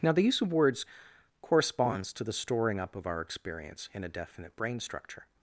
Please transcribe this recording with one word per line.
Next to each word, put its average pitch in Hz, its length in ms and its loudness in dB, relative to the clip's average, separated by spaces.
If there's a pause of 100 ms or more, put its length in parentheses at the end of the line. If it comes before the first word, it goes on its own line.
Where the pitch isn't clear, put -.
Now, 160 100 4
the 170 120 6
use 247 180 4
of 185 120 0
words 143 320 4 (560)
corresponds 123 720 2
to - 100 -8
the 110 120 -4
storing 113 460 0
up 92 160 -6
of 95 120 -8
our 85 140 -2
experience 82 720 -10
in 101 100 -8
a 87 60 -8
definite 85 460 -12
brain 117 240 -4
structure. - 460 -12 (180)